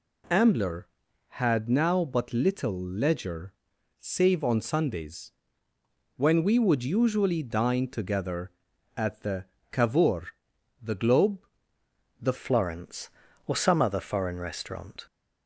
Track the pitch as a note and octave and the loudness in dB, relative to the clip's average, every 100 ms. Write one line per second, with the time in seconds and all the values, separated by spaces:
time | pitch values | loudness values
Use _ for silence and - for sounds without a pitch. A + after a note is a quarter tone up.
0 | _ _ - F3 A#3 C#3 F#2+ E2+ - _ | _ _ 0 4 4 4 -2 -4 -12 _
1 | _ _ _ - B2 A2+ A2 B2+ E3 F#3 | _ _ _ -4 0 0 2 2 2 0
2 | D#3 B2 A#2+ A#2+ E3+ F#3+ A#2 F#2 F#2 F#2+ | 0 -2 -2 0 0 0 -4 -4 -4 -2
3 | C#3+ D#3+ F#2+ E2 F#2 _ _ _ _ _ | 0 0 -4 -8 -10 _ _ _ _ _
4 | - - F#3 F3+ C#3 A2+ - D#3 D#3 F2+ | -12 0 2 2 2 0 0 -2 -2 -4
5 | D#2 D#2 - _ _ _ _ _ _ _ | -8 -14 -20 _ _ _ _ _ _ _
6 | _ - C#3+ E3 E3+ A#3+ G#3+ C#3+ B2 G3+ | _ 0 2 4 4 2 4 2 2 2
7 | A#3+ G#3 G3 E3+ C3 A2 A#2+ B2+ B2+ - | 2 2 0 0 -2 0 2 2 0 -4
8 | F#2+ G2+ F2+ F2 F#2 _ _ _ _ - | -2 -2 -2 -6 -8 _ _ _ _ -4
9 | A2 - G#2 F#2+ F#2 _ _ - A#2 C3+ | -4 -4 -4 -4 -8 _ _ 0 2 4
10 | D#3 F2+ E2+ _ _ _ _ _ A2 G2+ | 2 0 -8 _ _ _ _ _ -8 -2
11 | A#2 C3 G#3 G3 _ _ _ _ _ _ | 2 4 4 -2 _ _ _ _ _ _
12 | _ _ A#2+ B2 - B2 F2+ E2+ - - | _ _ -4 -4 0 0 0 -4 -12 -16
13 | - _ _ _ - C3 - E3+ A#2 F#2+ | -16 _ _ _ -6 0 2 4 2 0
14 | - G2+ F#2 F2+ F2 - - F2+ F2 - | -2 -4 -2 -4 -8 -10 -10 -12 -12 -18
15 | - _ _ _ | -20 _ _ _